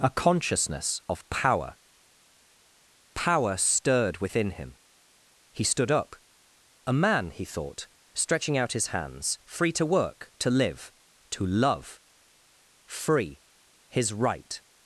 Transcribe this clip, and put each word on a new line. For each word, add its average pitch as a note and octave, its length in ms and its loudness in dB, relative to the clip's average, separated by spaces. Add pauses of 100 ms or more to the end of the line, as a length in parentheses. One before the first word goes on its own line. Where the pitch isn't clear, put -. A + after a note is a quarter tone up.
A C3 60 4
consciousness - 960 0
of - 220 -6
power G#2 480 0 (1400)
power C#3 420 2
stirred A#2 640 2
within G2+ 320 0
him. C2 260 -12 (800)
He A#2 100 -2
stood A#2 280 2
up. C#3+ 240 0 (720)
A B2+ 60 0
man, D3+ 360 2
he D#2 160 -8
thought, - 420 -8 (280)
stretching D3+ 420 0
out B2+ 140 0
his - 160 -2
hands, C#2+ 580 -4
free - 280 0
to E3 120 2
work, D3+ 540 0
to - 100 0
live, B2 420 2 (380)
to - 160 -4
love! G2 560 0 (840)
Free! A2+ 540 -2 (480)
His A#2+ 220 0
right! G#2 480 -2 (260)